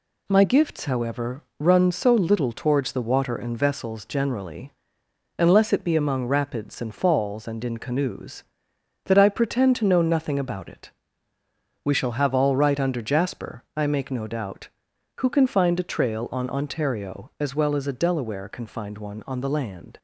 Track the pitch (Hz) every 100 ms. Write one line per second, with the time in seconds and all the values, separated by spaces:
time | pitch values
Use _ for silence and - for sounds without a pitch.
0 | _ _ _ 196 190 262 311 - 139 127
1 | 117 113 120 131 _ _ 156 185 180 -
2 | 254 240 170 202 131 113 151 147 135 131
3 | 113 131 131 117 117 117 143 139 117 110
4 | - 143 139 117 92 78 135 _ _ _
5 | _ _ _ - 170 196 214 190 175 160
6 | 147 131 123 143 143 120 104 - 117 -
7 | 185 139 104 104 117 113 120 113 - 123
8 | 139 104 - - _ _ _ _ _ _
9 | - 190 202 202 226 247 262 247 202 180
10 | 165 160 - 139 131 98 92 90 - _
11 | _ _ _ _ _ _ _ _ 143 143
12 | 127 117 139 127 139 135 147 143 135 123
13 | 110 147 180 - - - _ - 147 143
14 | 131 127 110 113 98 - - _ _ _
15 | _ - 254 285 262 196 180 175 175 -
16 | 127 110 117 127 127 139 147 - 147 113
17 | 98 92 113 _ 143 139 147 147 139 123
18 | 170 170 113 98 98 - 113 - 101 104
19 | 104 104 - 127 135 147 117 90 - -